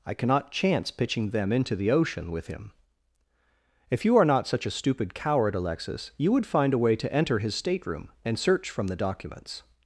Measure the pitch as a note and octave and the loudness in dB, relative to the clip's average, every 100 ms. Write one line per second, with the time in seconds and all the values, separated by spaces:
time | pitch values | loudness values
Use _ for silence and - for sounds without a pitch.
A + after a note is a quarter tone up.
0 | - G#2+ A#2+ C#3 - - F#3+ D3 - - | -10 -4 0 0 0 -2 0 0 -2 -4
1 | A#2+ A#2+ G#2 G#2+ G2 B2 B2+ F#2+ G2+ D3 | -2 -2 -2 0 2 0 0 0 2 2
2 | D#3+ - E2+ E2 - - G#2+ _ _ _ | 0 -4 -6 -6 -8 -12 -12 _ _ _
3 | _ _ _ _ _ _ _ _ _ B2 | _ _ _ _ _ _ _ _ _ 0
4 | G#3+ A#3+ D#3+ C3+ - B2+ G#2+ - C#3 C3 | 4 6 6 4 2 -2 -2 -2 0 0
5 | G2+ - D3+ D3 G#2 G2 F2+ E2 - - | -4 -4 0 2 2 0 -4 -4 -6 -8
6 | - - D#3+ C4 A3 D#3+ C#3 B2+ A#2 A2 | -10 -2 2 2 2 2 4 4 4 2
7 | C3 C#3+ D#3+ A2 G#2+ - F3+ F3+ - D#2 | 2 0 2 0 0 -2 -4 -4 -4 -8
8 | F2+ _ A2+ A2 - F#3 - - G2 F2+ | -8 _ -4 0 2 0 -2 -6 -4 -2
9 | G2 F#2+ F2+ - - - _ _ | -4 -4 -10 -12 -16 -18 _ _